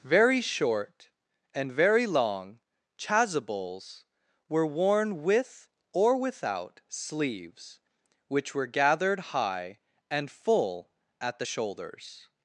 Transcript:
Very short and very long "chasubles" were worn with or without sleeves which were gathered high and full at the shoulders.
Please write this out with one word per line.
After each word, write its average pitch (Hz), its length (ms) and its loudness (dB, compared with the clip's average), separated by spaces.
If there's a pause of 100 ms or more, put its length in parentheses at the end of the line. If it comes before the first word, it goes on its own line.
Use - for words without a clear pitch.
Very 226 380 4
short - 720 -2 (420)
and 139 180 -4
very 208 360 4
long 110 520 0 (380)
"chasubles" 113 1080 -2 (440)
were 160 160 2
worn 190 560 0
with 202 480 0 (240)
or 226 240 4
without 113 720 -4
sleeves 117 920 -8 (480)
which 139 260 -4
were 135 120 -2
gathered 156 520 2
high 98 640 -4 (280)
and 147 220 -4
full 107 600 0 (300)
at 123 200 -6
the 123 60 -4
shoulders. 98 840 -8 (160)